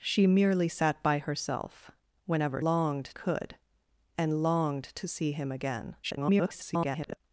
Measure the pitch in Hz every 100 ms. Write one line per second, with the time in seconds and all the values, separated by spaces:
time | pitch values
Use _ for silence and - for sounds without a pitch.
0 | - - 190 190 196 185 170 - 160 -
1 | - 147 147 143 - 131 - - - _
2 | _ _ - 160 147 131 160 165 160 143
3 | 131 - - - - - _ _ _ _
4 | _ - 160 156 160 165 156 139 131 -
5 | 180 - 151 147 135 131 135 117 - -
6 | - - 143 196 175 - - 170 165 139
7 | 143 - _